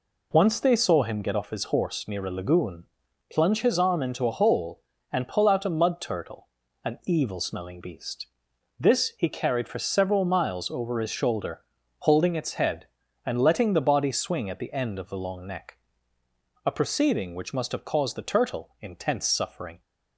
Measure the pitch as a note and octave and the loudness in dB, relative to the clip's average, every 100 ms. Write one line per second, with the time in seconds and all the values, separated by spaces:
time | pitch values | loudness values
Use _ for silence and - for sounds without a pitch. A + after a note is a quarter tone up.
0 | _ _ _ D3+ G#3+ G#3+ C4+ A3+ - D#3+ | _ _ _ 4 4 4 2 4 4 4
1 | A2+ G#2 G2+ G2+ - G#2 - C3+ F#2 - | 4 -2 -2 -2 -4 -8 -2 0 0 -4
2 | - G2+ F#2+ F#2 G2 E3+ A#2 E2+ - _ | -6 -4 -4 -4 2 2 2 -6 -18 _
3 | _ _ _ - E3+ G#3+ B3+ F3+ F#3 F3 | _ _ _ 2 2 2 0 2 2 2
4 | B2+ B2 A#2+ - G#3+ B2 E2 - _ _ | -2 0 -2 2 2 2 -2 -12 _ _
5 | _ C#3 C3 - G#3 G3 G3 D#3+ F3 E3+ | _ -6 -2 2 4 2 0 2 2 0
6 | - F2+ - - _ _ _ _ B2 A#2+ | -6 -6 -6 -16 _ _ _ _ -10 -8
7 | - E3 B2 F2+ - F#2+ F2+ F2+ F2 D#2 | 0 0 2 -2 -6 -6 -8 -10 -12 -12
8 | - - - _ _ _ _ _ C#3 B3+ | -12 -12 -14 _ _ _ _ _ 2 2
9 | - - D#3+ - D3+ B2 A#2 A#2 - - | -2 -2 -4 -2 -2 -2 -2 -6 -2 0
10 | F#3+ G3+ F#3 F3+ C3+ F2+ - D#3 A#2 A#2+ | 2 2 2 2 0 -2 -6 -6 -2 -2
11 | A2 - B2+ A2 F#2 E2 _ _ _ _ | -2 0 0 0 -4 -8 _ _ _ _
12 | - D3+ F3 E3 - - B2+ - - _ | 4 4 4 0 -6 0 0 0 -12 _
13 | _ _ - A#2+ C#3 F3 A3+ F3+ C3+ C#3+ | _ _ -4 2 4 4 2 4 4 4
14 | C#3 - - E3+ G2+ F2+ - C#3 B2 F#2 | 2 -2 -2 -2 -2 -6 -6 -4 -4 -4
15 | F2+ F#2+ F#2 F#2 F#2 F2+ - _ _ _ | -6 -6 -6 -8 -10 -10 -12 _ _ _
16 | _ _ _ _ _ _ - - D3 - | _ _ _ _ _ _ -4 -2 -2 0
17 | D4 D3+ F2+ F2 F#2 C3 A#2+ - - D3+ | 0 0 -4 -6 -6 -6 -4 -6 -2 -2
18 | C3 - - G#3 B3 E2+ - _ G2+ F2 | -2 -6 0 0 0 -4 -12 _ -14 -6
19 | - A#2 - - G2 - F2 E2+ _ _ | -4 -4 -2 -2 -4 -6 -14 -14 _ _
20 | _ | _